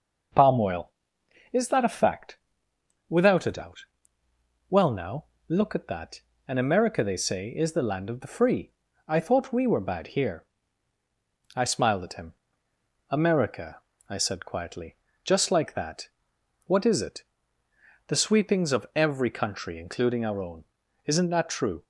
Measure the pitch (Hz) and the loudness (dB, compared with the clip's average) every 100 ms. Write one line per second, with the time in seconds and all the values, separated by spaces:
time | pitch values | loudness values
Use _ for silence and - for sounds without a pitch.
0 | _ _ _ - 135 127 101 87 - _ | _ _ _ 6 6 6 2 -2 -8 _
1 | _ _ _ _ _ 247 247 269 240 - | _ _ _ _ _ -4 0 2 0 2
2 | 95 80 - - _ _ _ _ _ _ | 0 0 -16 -20 _ _ _ _ _ _
3 | _ 170 196 180 - - 87 - - _ | _ 4 6 4 0 -6 -14 -18 -20 _
4 | _ _ _ _ _ _ _ 190 170 101 | _ _ _ _ _ _ _ 2 2 0
5 | 85 135 _ _ _ 170 214 175 - 82 | -6 -10 _ _ _ 0 0 -4 -6 -10
6 | 82 - _ _ - 127 131 180 226 - | -10 -16 _ _ -4 -2 2 2 2 0
7 | 104 90 - 95 104 - 160 160 117 92 | -2 -2 -4 -4 -6 -4 -2 0 -2 -4
8 | 98 123 - - 247 139 - _ _ _ | -6 -10 -12 0 0 0 -6 _ _ _
9 | - 160 - 262 262 233 254 107 95 87 | -2 -2 2 0 2 -2 0 0 -2 -6
10 | - - 123 82 _ _ _ _ _ _ | -4 -2 -2 -4 _ _ _ _ _ _
11 | _ _ _ _ _ - 123 - 120 101 | _ _ _ _ _ -4 -2 2 2 2
12 | 87 - 82 _ _ _ _ _ _ _ | -4 -12 -14 _ _ _ _ _ _ _
13 | _ 143 165 160 104 - 80 - _ _ | _ -2 2 2 0 -4 -14 -16 _ _
14 | _ 101 - 92 - 90 85 - 82 _ | _ -4 -4 -4 -8 -8 -8 -12 -16 _
15 | _ _ - 190 - 175 143 - 80 - | _ _ 0 0 4 2 0 -6 -8 -10
16 | - _ _ _ _ _ - 190 233 165 | -18 _ _ _ _ _ 0 2 4 2
17 | 82 - _ _ _ _ _ _ _ _ | -2 -10 _ _ _ _ _ _ _ _
18 | - 120 - 214 185 196 165 123 - 151 | -4 -2 2 2 4 0 2 -2 -2 0
19 | 156 135 123 - 110 95 - 82 85 - | 0 2 -2 0 -4 -4 -10 -10 -10 0
20 | 123 120 113 101 90 82 - _ _ _ | 0 2 -2 -4 -6 -10 -20 _ _ _
21 | - 156 175 170 160 - 117 82 | -2 0 2 0 -2 -2 -2 -2